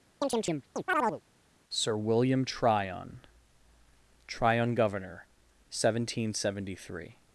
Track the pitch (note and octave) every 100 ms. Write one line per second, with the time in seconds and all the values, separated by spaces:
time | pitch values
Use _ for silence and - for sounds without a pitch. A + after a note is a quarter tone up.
0 | _ _ C#4 A#3 G3 D3+ - A#3+ - D#4+
1 | A#3 D#3+ _ _ _ _ _ - B2 G#2+
2 | G#2+ A2+ C3 C3 C3 - B2 G#2+ G2 F2+
3 | F2 B2 - - _ _ _ _ _ _
4 | _ _ - - A#2 A#2 A#2+ A#2 A2 G2+
5 | F#2 F2 - _ _ _ _ - A#2+ A2+
6 | A#2 - A2 G#2 G#2+ G2 G2 F2+ - F2+
7 | E2 - _